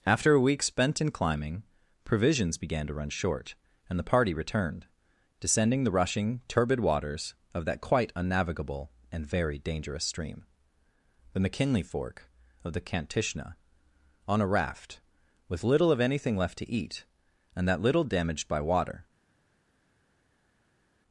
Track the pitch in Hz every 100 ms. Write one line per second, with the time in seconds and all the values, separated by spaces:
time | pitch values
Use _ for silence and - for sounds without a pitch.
0 | - 113 156 147 127 143 - - 135 -
1 | 156 - 82 76 76 90 - _ _ _
2 | - 110 123 147 87 - 80 80 76 73
3 | 73 - 95 69 - - _ _ _ 90
4 | - 123 110 78 - 110 82 - - _
5 | _ _ _ _ 98 - 110 131 123 90
6 | 90 104 104 123 - - 120 131 92 73
7 | 73 73 - - _ 90 78 - - 135
8 | 110 - 90 92 87 78 73 71 69 _
9 | _ 82 73 92 80 71 - 78 76 67
10 | - - 78 - - _ _ _ _ _
11 | _ _ - 92 95 - 139 117 80 76
12 | 62 - - _ - _ 87 85 - 90
13 | 73 113 - 78 - - _ _ _ _
14 | _ _ - 107 98 98 73 - - -
15 | _ _ _ _ _ 85 110 147 175 131
16 | 123 143 135 101 87 - - 117 78 -
17 | - _ _ _ _ - 90 87 113 165
18 | 139 92 82 78 - 76 76 90 82 -
19 | - _ _ _ _ _ _ _ _ _
20 | _ _ _ _ _ _ _ _ _ _
21 | _